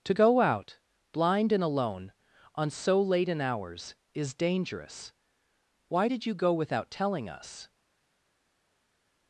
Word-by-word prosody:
To 195 - +2
go 220 +5 +7
out, 120 - +1 0.3
blind 185 +8 +2
and 205 -4 +3
alone, 115 - -3 0.4
on 155 0 -2
so 190 +7 +2
late 180 -2 +1
an 165 -4 -2
hours, 100 -10 -5 0.2
is 145 -3 -4
dangerous. 175 +4 -4 0.8
Why 180 +5 +2
did 245 0 -2
you 225 -2 -2
go 175 0 +2
without 155 -3 -3
telling 195 - -3
us? - - -14
175 Hz, 130 wpm, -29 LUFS, 140-195 Hz, 0.8 s, go